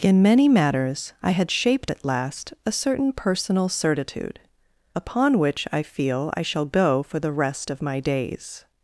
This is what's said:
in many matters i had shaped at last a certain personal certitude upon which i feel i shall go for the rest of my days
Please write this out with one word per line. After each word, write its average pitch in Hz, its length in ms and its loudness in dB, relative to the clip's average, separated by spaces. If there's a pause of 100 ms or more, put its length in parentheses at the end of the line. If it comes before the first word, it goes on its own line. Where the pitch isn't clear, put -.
in 190 220 6
many 247 260 6
matters 143 720 2
i 185 100 0
had 175 200 0
shaped - 400 0
at - 140 -8
last 131 480 -4 (140)
a 220 60 -2
certain 269 420 -2
personal 185 560 -2
certitude - 680 -4 (540)
upon 254 440 0
which 147 340 0
i 151 120 -2
feel 135 500 -2
i 170 80 -4
shall 156 240 -2
go 143 360 2
for - 160 -6
the 151 140 -2
rest 139 380 -2
of - 120 -6
my 139 200 -4
days - 640 -6 (180)